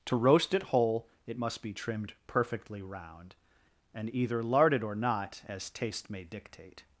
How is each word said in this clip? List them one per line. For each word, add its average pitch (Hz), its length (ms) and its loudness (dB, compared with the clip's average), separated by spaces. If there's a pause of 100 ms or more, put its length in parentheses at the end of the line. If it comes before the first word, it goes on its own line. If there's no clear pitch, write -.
To - 100 2
roast 131 380 6
it 190 100 0
whole, 113 440 2 (200)
it 117 100 -8
must 117 240 -4
be 107 120 -8
trimmed 107 400 -6 (140)
perfectly 107 540 -2
round, 90 540 -14 (580)
and 110 200 -6
either 120 300 0
larded 131 400 4
or 104 120 -6
not 107 520 -2
as 98 220 -10
taste - 400 -6
may 95 140 -10
dictate. 90 600 -16 (160)